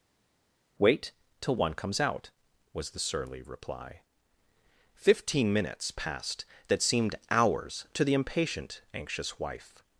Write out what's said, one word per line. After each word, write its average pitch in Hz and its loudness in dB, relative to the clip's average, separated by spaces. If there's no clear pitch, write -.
Wait 110 4
till 131 -2
one 82 0
comes - -4
out,'' - -4
was 80 -6
the 78 -12
surly 65 -6
reply. 64 -12
Fifteen 139 4
minutes 101 0
passed - -6
that 101 2
seemed 113 2
hours 104 2
to 156 2
the 143 4
impatient, - -2
anxious - -8
wife. 69 -10